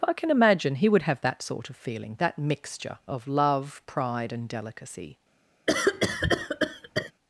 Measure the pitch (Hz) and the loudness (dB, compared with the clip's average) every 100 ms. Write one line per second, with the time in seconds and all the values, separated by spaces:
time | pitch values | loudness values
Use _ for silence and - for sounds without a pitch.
0 | - 339 330 277 226 180 143 135 214 208 | -2 -2 2 6 6 6 2 4 6 6
1 | 160 139 127 - - - 113 131 - 110 | 4 0 -2 -4 -8 -8 -8 -10 -8 -8
2 | 107 107 170 - 147 147 - - - - | -8 -2 -2 0 -2 -2 -4 -10 -10 -12
3 | - 131 139 143 147 139 139 - - - | -8 -8 -2 2 4 2 -2 -16 -8 -4
4 | 127 120 117 117 117 117 107 - 131 - | -4 -4 -6 -6 -6 -8 -8 -14 -16 -14
5 | 80 - _ _ _ _ - - - - | -14 -18 _ _ _ _ -2 2 0 0
6 | - - - - - - - - - - | -4 0 0 0 -2 -4 -4 -6 -6 -6
7 | - _ | -6 _